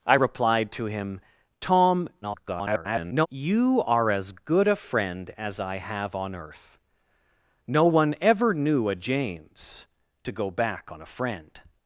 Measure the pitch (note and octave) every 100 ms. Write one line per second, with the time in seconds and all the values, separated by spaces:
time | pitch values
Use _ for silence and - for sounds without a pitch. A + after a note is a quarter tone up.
0 | - C3+ B2+ - A#2 A2+ G#2+ - A2 G#2
1 | G2+ F#2+ _ _ _ _ - F#3 F3+ F3+
2 | F3 _ G#2 G#2 - F2 F#2+ G#2+ F#2+ A2
3 | E2+ C3 D#3+ C3+ D3 A3 B3+ B3+ - A#2
4 | A2+ G2 F#2+ F#2+ - F3 G3+ G3+ - A#2+
5 | G2 F2+ F2+ - G#2+ G2+ F#2+ F#2+ F#2 G#2
6 | G2+ G2 F#2+ F2+ D#2 - - _ _ _
7 | _ _ _ _ _ _ - D3 E3+ D#3+
8 | D3+ D3+ G3+ G#3 A#3 E3 C#3+ D3 G#2+ F#2+
9 | G#2 C3+ B2 E2+ D2+ - - - - _
10 | _ _ - G#2+ G2+ F2+ A2+ F#2 - D#2
11 | D#2+ - B2+ F#2+ D#2 - _ _